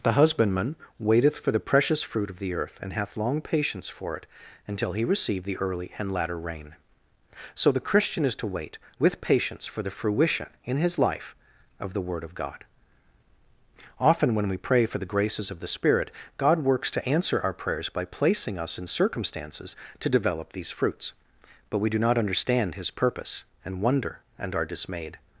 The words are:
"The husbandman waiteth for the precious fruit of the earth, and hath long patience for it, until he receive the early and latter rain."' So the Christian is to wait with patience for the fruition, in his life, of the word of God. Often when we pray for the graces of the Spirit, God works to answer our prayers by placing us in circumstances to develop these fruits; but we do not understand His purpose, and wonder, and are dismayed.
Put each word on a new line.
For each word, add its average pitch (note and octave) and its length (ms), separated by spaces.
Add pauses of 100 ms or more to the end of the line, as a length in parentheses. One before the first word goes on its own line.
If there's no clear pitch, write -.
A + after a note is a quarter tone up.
"The A#2 100
husbandman A#2 640 (200)
waiteth A#2 400
for - 140
the G#2+ 80
precious C#3+ 420
fruit G#2 300
of F2+ 80
the F#2+ 160
earth, D#2 260
and F#2+ 120
hath G#2 240
long A#2 220
patience D3 480
for E2 300
it, - 80 (400)
until G2+ 280
he A2+ 120
receive B2 380
the F#2+ 140
early F2+ 420
and G2 120
latter E2+ 280
rain."' D#2+ 360 (800)
So - 180
the B2+ 160
Christian G3 380
is A#2+ 120
to A2+ 100
wait F2+ 320 (180)
with E3+ 240
patience - 460
for - 160
the F#2+ 80
fruition, A2+ 560 (160)
in B2+ 140
his E3 200
life, G2+ 380 (440)
of F#2+ 140
the G2 80
word F2 220
of E2 100
God. - 320 (1300)
Often C3+ 340
when G#2 160
we F#2+ 80
pray B2 300
for - 100
the F#2+ 80
graces G2+ 460
of F2 80
the F2+ 80
Spirit, A#2 420 (280)
God D3+ 260
works C3 280
to - 180
answer C#3+ 300
our F#2+ 140
prayers E2 360
by F2+ 160
placing C#3 520
us E2 220
in F2+ 80
circumstances - 880 (240)
to D3 100
develop G2 440
these F2 180
fruits; - 420 (560)
but G#2+ 80
we G#2+ 140
do G#2+ 80
not A#2+ 180
understand G#2 560
His F#2+ 160
purpose, - 540 (200)
and F#2 200
wonder, B2 400 (160)
and F#2+ 160
are E2 100
dismayed. E2+ 540 (200)